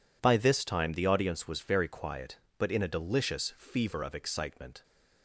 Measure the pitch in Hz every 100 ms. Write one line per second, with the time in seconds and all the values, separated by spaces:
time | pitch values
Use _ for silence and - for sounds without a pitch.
0 | _ _ 123 117 123 - - 90 80 82
1 | 92 95 92 82 - 78 - 98 85 -
2 | 78 71 65 - _ _ 104 104 92 85
3 | 85 131 - 71 - - - 131 110 80
4 | 71 76 - - 76 - 65 - _ _
5 | _ _